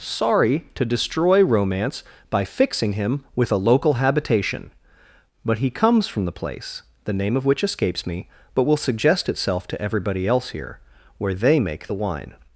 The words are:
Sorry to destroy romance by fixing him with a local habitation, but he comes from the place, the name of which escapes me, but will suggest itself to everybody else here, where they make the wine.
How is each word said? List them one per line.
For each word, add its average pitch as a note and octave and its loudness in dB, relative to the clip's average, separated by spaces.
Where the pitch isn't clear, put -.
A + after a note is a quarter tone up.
Sorry F3 2
to - -2
destroy E3 2
romance G#2 0
by G2 2
fixing A2 0
him G#2+ -2
with A#2+ 0
a G#2 4
local B2+ 4
habitation, A#2+ 0
but A2 0
he C3 0
comes A3+ 2
from G#2 -2
the F2 -2
place, - -10
the - -4
name G2+ 0
of C3 -2
which C#3 2
escapes - -2
me, F2 -6
but C3 2
will D3 4
suggest C#3+ 0
itself - -4
to - -8
everybody G2 -2
else A#2+ 0
here, - -12
where G2 -4
they B2 2
make E2 -4
the G#2+ -4
wine. F2 -6